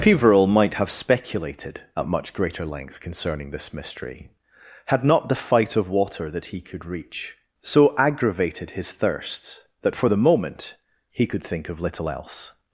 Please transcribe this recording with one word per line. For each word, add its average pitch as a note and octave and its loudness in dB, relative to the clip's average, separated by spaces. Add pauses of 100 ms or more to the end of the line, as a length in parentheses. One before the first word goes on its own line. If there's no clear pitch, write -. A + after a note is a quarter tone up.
Peveril A#2 8
might G#2 4
have G2+ -2
speculated D#2+ -2 (140)
at C#2 -4
much D#2+ -4
greater E2+ -4
length C#2 -12
concerning D#2 -6
this D2 -6
mystery C2 -12 (560)
had C3 2
not D3 2
the C3 2
fight A2+ 0
of G2 0
water F#2+ -2
that E2 -8
he F#2+ -10
could E2+ -14
reach - -12 (240)
so D3 6
aggravated F#2+ 0
his - -2
thirst - -4 (180)
that - 2
for B2 2
the G#2 4
moment G#2+ 0 (340)
he A#2+ 0
could G2 -6
think E2 -6
of E2 -8
little E2 -4
else. - -8 (200)